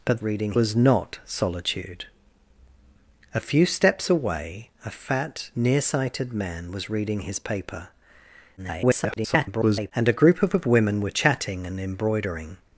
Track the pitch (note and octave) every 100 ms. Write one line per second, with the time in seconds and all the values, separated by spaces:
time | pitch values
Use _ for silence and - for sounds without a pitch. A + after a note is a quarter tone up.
0 | - A#2 G#2+ G#2 G#2+ G#2+ A2+ A2 C3 A2
1 | - - - - G2 F2 - G2 F2+ F2
2 | - _ _ _ _ _ - _ _ _
3 | _ _ _ A2+ - D3 F3 - F#3+ -
4 | - E3+ A#2 D#2+ D#2+ F#2+ A2+ _ G#2+ -
5 | - C3 D3+ - - A#2+ A#2+ C#3 - C#3
6 | C3 - B2+ A2 F#2+ E2 F2 G2 F#2+ G#2+
7 | G#2 G#2 F#2 F#2+ - G#2 - E2+ E2+ _
8 | _ - - - _ - F#2 E2 B2+ -
9 | B2 - A2 D#3+ A2+ G#2+ A2 G#2+ G2+ -
10 | A#2 A2 D#3 F3 F#3 F#3 B2 A#2+ G#2 G#2
11 | G2+ - D3+ B2+ - F#2 F2+ F#2+ F#2+ F#2+
12 | A2 A2 G2 E2 D#2 F#2 _